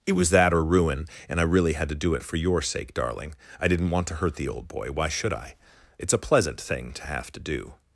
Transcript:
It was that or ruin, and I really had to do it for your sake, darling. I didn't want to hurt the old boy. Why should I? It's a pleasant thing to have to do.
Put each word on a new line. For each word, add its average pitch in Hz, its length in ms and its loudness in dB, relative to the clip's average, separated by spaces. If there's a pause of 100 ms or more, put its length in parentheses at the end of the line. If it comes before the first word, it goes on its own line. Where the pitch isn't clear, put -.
It 196 60 2
was 90 180 4
that 90 220 6
or 82 100 4
ruin, 80 420 2 (240)
and 82 100 0
I 85 40 4
really 82 300 4
had 78 160 -2
to 78 60 -4
do 80 200 0
it 64 80 -6
for - 120 -8
your 82 260 2
sake, - 320 -6
darling. 60 420 -6 (240)
I - 80 0
didn't 90 240 2
want 90 160 0
to 85 80 -6
hurt 80 200 -2
the 69 140 -4
old 57 180 -8
boy. 53 240 -8
Why 78 180 -2
should - 220 -4
I? 58 240 -8 (440)
It's - 140 0
a 117 40 4
pleasant 107 420 2
thing 62 340 -8
to - 100 -12
have 69 300 -8
to - 60 -16
do. 73 340 -6 (220)